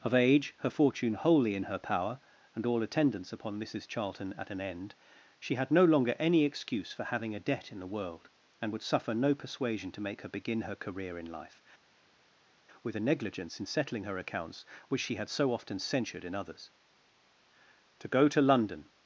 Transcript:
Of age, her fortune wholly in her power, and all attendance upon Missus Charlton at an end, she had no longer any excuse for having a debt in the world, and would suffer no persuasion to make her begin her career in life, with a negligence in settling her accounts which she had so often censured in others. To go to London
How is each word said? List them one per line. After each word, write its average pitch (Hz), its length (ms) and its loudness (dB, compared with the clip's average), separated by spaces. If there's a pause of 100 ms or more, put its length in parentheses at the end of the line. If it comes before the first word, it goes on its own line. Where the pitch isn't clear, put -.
Of 117 100 2
age, 127 460 6
her 127 100 0
fortune 123 440 4
wholly 131 420 4
in 98 80 -2
her 98 140 -4
power, 101 420 -2 (360)
and 117 100 -6
all 117 180 2
attendance 107 480 0
upon 107 280 -8
Missus 107 260 -8
Charlton 98 520 -6
at 95 120 -8
an 98 100 -8
end, 95 360 -8 (440)
she - 160 -2
had 131 160 0
no 175 140 8
longer 139 340 6
any 160 240 6
excuse - 480 -2
for - 140 -8
having 110 300 -4
a 104 40 -6
debt - 320 -4
in 104 80 -12
the 92 80 -8
world, 95 420 -6 (320)
and 107 120 -2
would 107 100 -6
suffer 127 320 0
no 135 220 2
persuasion 110 560 -4
to 104 100 -10
make 101 200 -6
her 104 80 -10
begin 113 320 -4
her 101 140 -6
career 92 420 -8
in 85 80 -10
life, 80 360 -12 (1200)
with 110 120 -4
a 104 40 -2
negligence 107 600 -2
in 98 60 -6
settling 127 380 -4
her 95 140 -6
accounts 90 460 -8 (240)
which 131 140 -2
she 113 140 -4
had 101 140 -6
so 139 220 0
often 107 260 -6
censured 101 460 -4
in 87 100 -8
others. 95 360 -8 (1300)
To - 100 -14
go 139 200 6
to 147 140 4
London 110 500 4 (140)